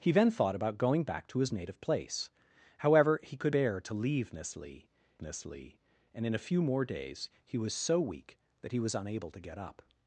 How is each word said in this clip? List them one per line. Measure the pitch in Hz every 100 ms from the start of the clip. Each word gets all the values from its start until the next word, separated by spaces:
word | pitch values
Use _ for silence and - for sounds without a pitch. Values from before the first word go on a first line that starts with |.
He | 180
then | 165 226
thought | 226 101
about | 95 110 104
going | 123 156
back | 143 80 -
to | 127
his | 131
native | 107 87 -
place; | - 131 65 - - _ _ _ - _
however, | 147 156 147 156
he | - 131
could | 151
bear | 139 131 95
to | -
leave | 107 123 147 110
Miss | 80 78 -
Li | 73 67 _ _ _ _
Miss | 78 76 78
Li, | 71 65 _ _ _ _
and | -
in | 113
a | 110
few | - 180
more | 156 131
days | 127 82 67 - - _
he | _ 120
was | 110
so | - - 170
weak | 139 71 - - _ _
that | -
he | 120
was | 113
unable | 107 101 107 85
to | 95
get | 87 82
up. | 95 - _ _